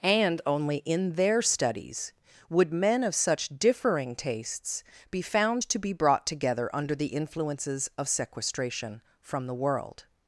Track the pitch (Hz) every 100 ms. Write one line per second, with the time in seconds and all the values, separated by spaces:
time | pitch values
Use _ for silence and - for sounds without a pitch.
0 | 185 214 196 165 - 143 147 147 - 165
1 | 190 165 190 226 - - 123 110 64 -
2 | - _ _ - _ 170 170 165 196 247
3 | 233 - - 151 - 139 220 254 254 160
4 | 127 120 139 113 113 - - - - -
5 | - 185 - 214 214 240 226 220 196 180
6 | 151 139 - 151 135 120 120 143 147 147
7 | 147 139 151 165 151 143 147 135 - -
8 | 139 - 127 - - - 123 - 113 107
9 | _ _ - 139 127 123 139 135 - -
10 | - _